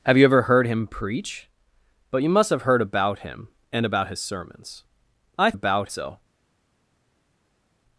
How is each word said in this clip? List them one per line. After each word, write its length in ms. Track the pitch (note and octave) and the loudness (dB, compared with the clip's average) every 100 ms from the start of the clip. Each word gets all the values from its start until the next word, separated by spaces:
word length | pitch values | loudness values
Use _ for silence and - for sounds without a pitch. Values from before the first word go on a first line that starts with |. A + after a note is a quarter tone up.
Have 140 | - C3 | 4 6
you 80 | |
ever 180 | C#3 C3 | 6 6
heard 220 | A#2 B2 | 4 2
him 220 | A#2+ A2+ A2 | 2 -4 -6
preach? 600 | - G2+ B2+ G#3 - _ _ _ _ _ _ _ | -10 -8 -8 -8 -14 _ _ _ _ _ _ _
But 140 | C3 | -2
you 60 | D3+ | 2
must 200 | G3 G#3 | 2 2
have 140 | C#3+ | 0
heard 180 | C3 B2 | 2 2
about 380 | G#2 G2+ G2+ G2 | 2 0 -2 -2
him, 300 | D#2+ A#1 A2 _ _ | -12 -14 -18 _ _
and 140 | A#2 | -4
about 220 | A2+ G2+ F#2+ | -2 -2 -4
his 120 | F#2 | -8
sermons? 640 | - F#2+ D#2+ - - - _ _ _ _ _ - | -8 -10 -10 -18 -20 -20 _ _ _ _ _ -2
I 140 | G#3 | -2
about 380 | G#3 G2+ G2+ G2 | 0 -2 -2 -4
so. 280 | - C#2 F2+ _ _ _ _ _ _ _ _ _ _ _ _ _ _ _ _ _ | -10 -12 -14 _ _ _ _ _ _ _ _ _ _ _ _ _ _ _ _ _